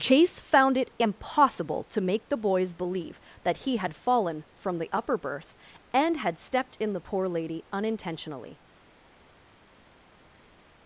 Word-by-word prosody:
Chase 300 +8 +6
found 270 -3 +6
it 260 - -1
impossible 230 - +2
to 215 - -3
make 200 +4 -1
the 285 - +1
boys 185 -6 +1
believe 180 0 -6 0.2
that 175 - +1
he 265 -2 -2
had 180 -6 -3
fallen 170 -8 0
from 185 -3 -4
the 165 - -5
upper - - 0
berth - - -8 0.4
and 310 +6 +4
had 175 - -2
stepped 255 +4 -2
in 215 -1 -1
the 180 - -5
poor 190 +2 -2
lady 165 -2 -5
unintentionally. 185 - -5
195 Hz, 140 wpm, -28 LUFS, 175-255 Hz, 0.4 s, Chase